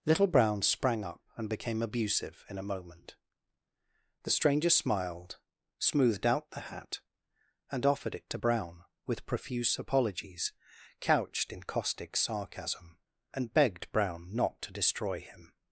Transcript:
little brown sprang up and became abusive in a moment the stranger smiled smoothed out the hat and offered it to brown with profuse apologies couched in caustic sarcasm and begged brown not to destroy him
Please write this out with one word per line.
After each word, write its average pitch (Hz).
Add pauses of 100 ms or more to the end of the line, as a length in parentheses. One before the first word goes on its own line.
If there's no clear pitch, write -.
little 165
brown 110
sprang 113
up 87 (160)
and 110
became 113
abusive 107
in 98
a 98
moment 92 (1040)
the 143
stranger 147
smiled 90 (400)
smoothed 123
out 127
the -
hat - (720)
and 127
offered 139
it -
to -
brown 101 (220)
with -
profuse 120
apologies 107 (460)
couched -
in 92
caustic -
sarcasm 92 (360)
and 127
begged 123
brown 92
not 110
to -
destroy 95
him - (180)